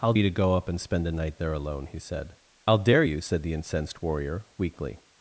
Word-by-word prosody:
"I'll 115 0 +5
you 105 -2 +5
to 100 - +5
go 95 +1 +3
up 90 +1 0
and 85 -1 -3
spend 85 -3 -1
a 85 - -1
night 80 -1 -4
there 80 -2 -2
alone," 70 -2 -5
he - - -11
said. - - -8 0.3
"I'll 110 0 +8
dare 105 +4 +7
you," 75 -1 +2
said 85 -2 -1
the 80 - -3
incensed 80 -1 -4
warrior, 80 +4 -3
weakly. 90 -5 -5
85 Hz, 240 wpm, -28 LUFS, 75-95 Hz, 0.3 s, I'll